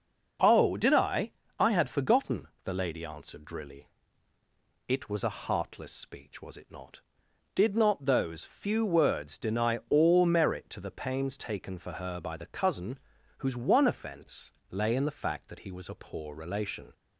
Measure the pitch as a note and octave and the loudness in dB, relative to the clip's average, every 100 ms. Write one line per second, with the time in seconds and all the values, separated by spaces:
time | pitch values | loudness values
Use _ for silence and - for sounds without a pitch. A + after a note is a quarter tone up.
0 | _ _ _ _ G3+ A3+ A2 F#2+ B3 C#4+ | _ _ _ _ 6 8 4 2 4 4
1 | E2+ F#2+ A3 _ _ - G#3+ F#3+ C#3 - | 2 -2 -4 _ _ 0 2 2 2 -2
2 | C3 B3+ - G2+ D#2 _ - F#2 F2+ D#2+ | 4 4 4 -6 -6 _ -6 -2 -2 -4
3 | E2 D2+ - D2 D2+ E2 C#2+ C#2 - _ | -8 -8 -12 -14 -10 -8 -8 -14 -20 _
4 | _ _ _ _ _ _ _ _ - C3+ | _ _ _ _ _ _ _ _ -4 -4
5 | - G#2 F#2+ - - F#2+ F2 - D2+ - | -2 -2 -2 -4 -2 -2 -2 -8 -12 -12
6 | - D2 C2 - D#2 D2+ - D2+ C2 - | -12 -14 -16 -14 -12 -14 -14 -16 -16 -20
7 | _ _ _ _ _ - G#3+ G3+ G#3+ G3 | _ _ _ _ _ 2 2 4 2 2
8 | C#3 B2 F2 E2 - - G3 A3 G#3+ E3 | 2 2 2 -6 -12 -8 -2 0 2 4
9 | C#3 D#2 D#2 - A2 A2+ A#2 A#2 _ D3 | 4 2 -4 -6 -2 0 0 0 _ 4
10 | E3 F3+ F3 E3+ C#3+ D2 - - F#2+ - | 6 6 6 4 2 0 -8 -10 -10 -6
11 | C3+ C3 C3+ - - G#2 - F#2 F2+ E2 | -4 -2 -2 -4 -6 -6 -6 -8 -8 -6
12 | F#2 F2+ E2+ E2 F2 - F#3 A#2+ F#2 C3+ | -6 -6 -6 -8 -10 0 0 0 -6 -8
13 | _ _ _ _ C3+ A#2+ B2+ B3+ C#4 - | _ _ _ _ -4 -2 2 4 4 0
14 | D2+ C#2+ - - - _ _ F#2+ G#2+ B2 | -10 -12 -10 -10 -10 _ _ -2 0 0
15 | D3 - E2+ D2+ - - F#2+ F2+ F2+ F#2+ | -2 -2 -6 -6 -10 -14 -10 -10 -10 -12
16 | - E2+ D2+ D2 E2 G#2 G#2 - B1 - | -8 -8 -8 -8 -4 -4 -4 -8 -14 -20
17 | _ | _